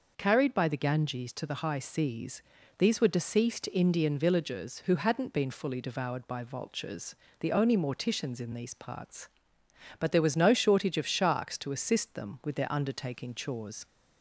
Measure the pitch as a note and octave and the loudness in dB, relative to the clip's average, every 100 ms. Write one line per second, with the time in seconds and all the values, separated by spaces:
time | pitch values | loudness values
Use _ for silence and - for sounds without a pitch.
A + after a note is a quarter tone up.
0 | _ - G3+ A#3 C#4 - E3 D3 C#3+ D3+ | _ -2 4 6 4 2 2 2 2 2
1 | D3+ B2+ B2 - D3 C#3 D#3+ C#3+ - - | 0 -4 -8 -8 -6 -4 -2 -4 -4 -2
2 | D3 A2+ - - _ _ _ - G3 A3+ | -2 -2 -8 -10 _ _ _ 2 4 6
3 | A3 F3 - G#3+ A#3 - - F#3 F3+ F3 | 4 4 2 2 2 -2 -4 2 4 4
4 | D#3 C#3+ E3 F3+ - G#2 F2+ - - F3+ | 2 2 2 2 0 -8 -8 -8 0 2
5 | G3 A#3 C4 D3+ C3 - D3 B2+ B2+ B2 | 2 -2 -2 -2 -2 -4 -6 -4 -6 -6
6 | B2+ B2 - B2 A#2+ C3 - - - F#2+ | -4 -6 -6 -8 -6 -10 -8 -10 -8 -10
7 | - - _ _ D#3+ G3 A3+ A3 D3 C3 | -10 -16 _ _ 0 2 4 4 2 -2
8 | - - C#3 B2 A#2+ A#2+ A#2+ - - B2 | -2 -2 -6 -6 -8 -8 -10 -12 -12 -12
9 | - - - _ _ _ _ _ - - | -12 -16 -18 _ _ _ _ _ -20 -4
10 | D#3+ E3+ D#3 D3 F3 B3 - G3 F#3+ D#3 | 2 4 4 6 6 6 6 4 4 -2
11 | C#3+ - F3+ C#3+ - - C#3 C#3 - A3+ | -2 0 2 2 -4 -8 -6 -6 0 0
12 | - - G#2 B2+ D3+ C#3+ C3+ D3 C#3 B2 | 0 -8 -10 -8 -6 -4 -2 -2 -2 -4
13 | B2+ B2 B2 A#2+ - A#2+ G#2+ - - _ | -8 -8 -10 -8 -6 -6 -8 -12 -16 _
14 | _ _ | _ _